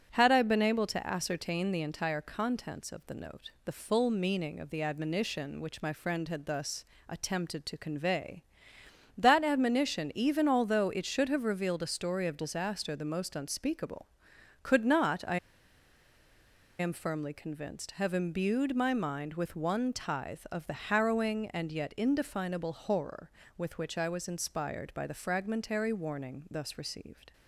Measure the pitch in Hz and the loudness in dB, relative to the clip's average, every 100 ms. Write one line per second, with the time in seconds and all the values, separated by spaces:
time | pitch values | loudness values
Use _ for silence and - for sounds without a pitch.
0 | - - 240 262 220 214 214 226 208 - | -2 6 8 8 6 4 4 2 0 -2
1 | - 185 - 170 - 170 190 180 151 156 | -2 -2 -2 -4 -2 0 0 0 -2 -2
2 | 165 151 - - 226 247 - 151 - - | -2 -2 -6 -4 -2 -2 -4 -8 -10 -12
3 | - - 80 - - _ - - - 220 | -12 -10 -10 -12 -16 _ -10 -10 0 2
4 | 247 214 180 196 156 - 151 156 151 147 | 4 2 0 0 -2 -6 -6 -2 -2 -2
5 | 156 175 226 - 139 151 160 - 156 147 | -2 0 0 -4 -6 -8 -8 -6 -6 -4
6 | 175 170 160 160 143 143 147 - - - | -4 -4 -4 -6 -4 -4 -4 -8 -12 -20
7 | - 165 - 185 170 156 - 151 165 147 | -14 -8 -4 -2 -2 -6 -8 -8 -6 -2
8 | 170 170 - 175 _ _ - - - - | 0 0 -2 -14 _ _ -20 -20 -20 -20
9 | - - 233 311 302 277 247 247 277 - | -18 6 8 8 6 4 4 4 2 0
10 | 151 - 262 294 302 254 220 214 220 190 | -4 2 2 4 6 6 6 4 4 0
11 | - - 269 294 226 190 190 170 165 - | -2 0 2 2 2 0 0 0 -2 -2
12 | 175 185 175 147 156 170 190 196 - 147 | -2 0 0 -2 -4 -2 -2 -4 -4 -4
13 | 151 165 185 151 139 - 277 330 - - | -2 -2 -4 -6 -6 -2 -2 -2 -4 -6
14 | - _ - - - - - 262 226 320 | -14 _ -20 -20 -20 -16 4 4 6 4
15 | 247 262 - 175 - - - - _ - | 4 0 -2 -4 -4 -20 -20 -20 _ -20
16 | _ _ _ - - - _ - 175 165 | _ _ _ -20 -20 -20 _ -2 -2 0
17 | 170 156 147 151 165 151 147 - - - | -2 -2 -4 -6 -8 -8 -8 -8 -12 -2
18 | 196 180 175 165 190 240 277 254 254 254 | 0 2 0 2 2 2 2 2 2 2
19 | 156 139 151 156 170 165 160 208 254 247 | 0 -2 -4 -2 -4 0 0 2 0 -2
20 | - 143 87 113 - 175 - 139 - 214 | -2 -4 -4 -10 -6 -6 -6 -8 2 4
21 | 220 226 220 214 214 175 165 156 147 - | 4 4 2 0 -2 -4 -2 -2 -4 0
22 | 233 285 277 202 185 180 165 - - 196 | 2 2 0 -2 -2 -2 -4 -6 0 2
23 | 143 - - - - - 170 - 160 - | 0 -10 -16 -20 -20 -6 -6 -4 -4 -2
24 | 165 175 175 175 - 165 143 - - - | 0 -2 -4 -4 -4 -2 -4 -4 -8 -6
25 | 143 147 - 185 196 226 214 214 220 214 | -6 -6 -2 -2 0 -4 -2 -2 0 -2
26 | 156 143 131 131 151 156 143 - 143 - | -2 -4 -6 -10 -8 -6 -6 -8 -8 -8
27 | - - - _ | -12 -16 -20 _